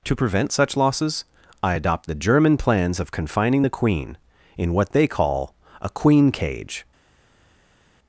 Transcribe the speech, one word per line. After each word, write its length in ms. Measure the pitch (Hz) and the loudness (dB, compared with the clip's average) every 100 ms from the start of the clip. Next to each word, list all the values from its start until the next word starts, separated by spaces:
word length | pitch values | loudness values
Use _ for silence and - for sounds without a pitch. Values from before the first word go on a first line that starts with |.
To 100 | - | -4
prevent 360 | 131 127 196 - | -2 0 0 -2
such 240 | - 139 | 0 0
losses, 500 | 143 135 131 156 - - _ _ _ | 2 0 0 -6 -6 -14 _ _ _
I 120 | 95 | -4
adopt 320 | 85 85 82 - | -2 -2 -4 -6
the 80 | |
German 440 | 78 87 139 160 147 | -4 2 4 4 2
plans 420 | - 107 90 90 | 2 0 0 -2
of 120 | 85 | -6
confining 520 | - 80 - 110 139 | -6 -4 -2 0 2
the 80 | 135 | 0
queen, 460 | - 120 82 58 - _ _ _ - | 0 0 0 -6 -16 _ _ _ -6
in 180 | 87 | -2
what 180 | 87 98 | 0 0
they 160 | 143 156 | 0 0
call, 460 | - 76 67 67 _ _ - | 0 -2 -2 -6 _ _ -12
"a 80 | - | -12
queen 420 | - 151 147 143 | 0 4 6 4
cage." 540 | - 78 62 50 - - _ _ _ _ _ _ _ _ _ _ _ | 2 -6 -6 -12 -16 -16 _ _ _ _ _ _ _ _ _ _ _